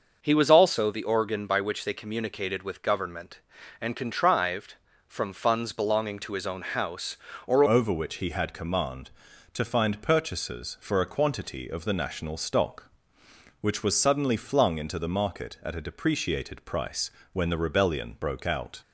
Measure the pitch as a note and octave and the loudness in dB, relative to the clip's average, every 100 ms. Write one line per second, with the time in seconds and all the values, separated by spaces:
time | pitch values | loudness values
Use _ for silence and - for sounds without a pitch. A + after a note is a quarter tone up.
0 | _ _ - D3+ C#3 D#3 F#3 - G#2+ G#2 | _ _ 2 4 8 10 8 4 0 0
1 | G2+ A2+ G#2+ G#2+ G2+ G2 G2+ G#2 - G2+ | 0 2 2 -2 0 0 0 -4 -6 -6
2 | G#2+ A2+ A2 - F#2+ F#2 G2 - - G2+ | -6 -4 -4 -4 -4 -4 -6 -4 0 0
3 | F#2 E2+ F2 - _ - - - A2+ A#2 | -2 -8 -14 -20 _ -20 -20 -8 -6 -4
4 | A#2+ - F3 D3 F2+ F#2 - - _ _ | -4 2 4 4 2 -2 -10 -20 _ _
5 | _ - G#2 F#2+ A#2 A2+ A2+ - G#2 G#2+ | _ -4 -4 2 2 2 -2 -2 2 2
6 | A2 G2+ - G2 G2 F#2 - B2+ F#2 F2+ | 0 -6 -6 -4 -4 -6 -6 -4 -4 -6
7 | - - - - - C3 C#3+ A#2+ A2 E2 | -10 -12 -16 -16 2 4 6 6 4 -2
8 | D#2 - F#2 F#2 E2 - E2 F#2 C#2 C2 | -2 -4 -4 -2 -4 -4 -2 -2 -2 -6
9 | B1 - - - - - A#2 A#2+ A2 G#2 | -14 -20 -20 -20 -12 -6 0 2 2 0
10 | - D#3+ D#3+ D#2+ - B1 A#1+ - - G2 | 2 2 0 -8 -8 -10 -10 -14 -2 0
11 | F2+ - D3 - - C2+ B1+ E2+ G#2+ F#2+ | 0 0 0 0 -8 -8 -6 -4 -2 -2
12 | C#2 - D#2 D#2+ - B2+ D2+ - - _ | -2 -6 -8 -6 0 0 0 -4 -20 _
13 | _ _ - - - _ G#2 - G#2 - | _ _ -20 -20 -20 _ -2 0 0 2
14 | C#3 C#3+ C#3 A2 - C#3 A2 D#2+ D#2 F2 | 2 2 2 0 2 4 4 2 -4 -4
15 | E2+ F#2+ G2+ - - - - E2 D2+ - | -2 0 -2 -4 -12 -8 -8 -6 -8 -2
16 | D#3+ D3 - C#2+ - - - E2 A#1+ - | -2 0 -2 -2 -4 -12 -6 -4 -4 -6
17 | - - - F#2 E2+ E2 E2 F#2+ F#2+ D2 | -8 -10 -8 -2 0 0 2 4 4 2
18 | A1+ A1+ D2 C2 F2+ C#2+ A#1 - _ | -6 -6 -4 -4 -4 -4 -6 -14 _